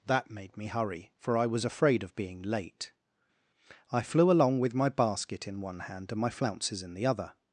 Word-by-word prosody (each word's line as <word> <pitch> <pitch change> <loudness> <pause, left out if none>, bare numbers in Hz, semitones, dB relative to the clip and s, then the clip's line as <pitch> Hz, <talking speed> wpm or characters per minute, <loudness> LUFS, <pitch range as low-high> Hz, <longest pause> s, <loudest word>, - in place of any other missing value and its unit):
That 130 -1 +1
made 100 -3 -14
me 105 +1 -8
hurry, 105 -4 -4
for 120 -2 0
I 115 - +3
was 115 -1 0
afraid 120 -2 +3
of 95 -1 -13
being 90 -4 -7
late. 100 -3 -5 1.0
I 120 -1 +2
flew 170 +10 +5
along 135 -6 +6
with 125 -1 +1
my 135 +1 +3
basket 110 -6 -1
in 100 0 -8
one 90 -2 -9
hand 95 +2 -10
and 110 - -4
my 120 +1 +1
flounces 105 -4 -2
in 90 -1 -13
the 105 +8 -4
other. 100 -10 -1
110 Hz, 205 wpm, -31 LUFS, 95-125 Hz, 1.0 s, along